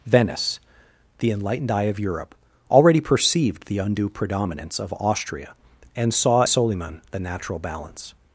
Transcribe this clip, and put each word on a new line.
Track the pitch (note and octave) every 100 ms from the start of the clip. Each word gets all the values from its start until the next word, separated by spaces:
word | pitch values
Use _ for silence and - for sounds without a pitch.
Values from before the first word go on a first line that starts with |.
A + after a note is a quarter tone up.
Venice, | - A#2+ G2+ - - - _ - _ _ _ -
the | A#2
enlightened | G#2 G2 B2+ B2+
eye | G2+
of | G#2 G#2
Europe, | G2+ E2 - - _ _ _
already | C3 E3 D#3+
perceived | - C3+ - F3 B2 D#2 -
the | G2+
undue | G2 G#2 G2+
predominance | - F#2+ G2 G2+ D2+ E2 -
of | G2+
Austria, | - G#2 G#2+ - D2 - - _ _ -
and | - A#2
saw | - C3 A#2+ A#2+
Soliman | C3 A#2 F#2+ E2+ E2 -
the | F#2+
natural | F2+ F2 - F2
balance. | E2+ D#2 D2+ - - - _